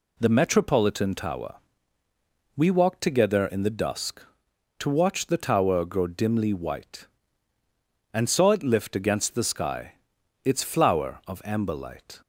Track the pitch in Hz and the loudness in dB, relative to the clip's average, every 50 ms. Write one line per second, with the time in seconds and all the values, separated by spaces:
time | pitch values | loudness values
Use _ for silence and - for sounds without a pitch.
0 | _ _ _ _ 113 110 113 123 165 - - 220 - - 151 120 104 104 - - | _ _ _ _ 0 2 4 4 2 4 2 2 2 4 2 4 4 2 0 0
1 | 104 98 92 - - 85 69 62 58 - - - _ _ _ _ _ _ _ _ | -4 -4 -4 -4 -6 -6 -6 -6 -10 -12 -14 -18 _ _ _ _ _ _ _ _
2 | _ _ _ _ _ _ _ _ _ _ _ 135 156 185 185 180 180 185 - _ | _ _ _ _ _ _ _ _ _ _ _ 0 2 2 4 4 2 2 0 _
3 | - 185 135 123 110 98 101 101 98 - 92 98 98 107 110 98 87 69 - - | -4 0 4 4 4 4 4 0 0 0 -2 -2 -2 -2 -2 -2 -4 -4 -4 -6
4 | - - - - - _ _ _ _ _ _ _ _ _ _ _ - 147 143 151 | -10 -10 -10 -14 -20 _ _ _ _ _ _ _ _ _ _ _ -4 -2 2 2
5 | 175 196 - - - - 170 165 - - 120 98 95 95 92 87 85 87 90 95 | 2 2 0 -4 -4 -4 -4 -4 0 0 0 2 2 2 2 0 -2 -2 -2 -2
6 | 90 87 87 - 110 110 117 113 110 107 101 90 85 78 71 64 - _ - - | -2 -2 -2 -2 -2 0 0 0 0 -2 -2 -4 -4 -6 -8 -8 -10 _ -20 -20
7 | - _ _ _ _ _ _ _ _ _ _ _ _ _ _ _ _ _ _ _ | -20 _ _ _ _ _ _ _ _ _ _ _ _ _ _ _ _ _ _ _
8 | _ _ - 110 117 - - - 180 196 214 190 - 131 113 104 - - - 101 | _ _ -2 -2 -2 0 2 4 4 4 4 2 2 2 2 2 2 -2 -6 -2
9 | 95 104 101 104 - - - 120 110 - - - 85 73 65 62 60 - _ _ | 0 0 0 0 -2 -4 -4 -4 -4 -4 -4 -4 -4 -4 -4 -8 -10 -14 _ _
10 | _ _ _ _ _ _ _ _ _ 131 135 - - - - 165 156 123 90 78 | _ _ _ _ _ _ _ _ _ -2 -2 -2 -4 -4 0 2 4 4 4 2
11 | 69 65 - - _ - 92 90 - 104 107 107 104 90 80 69 65 62 62 - | -2 -4 -10 -14 _ -12 -12 -10 -8 -6 -4 -4 -4 -4 -6 -8 -10 -14 -16 -18
12 | _ - - - _ | _ -20 -20 -20 _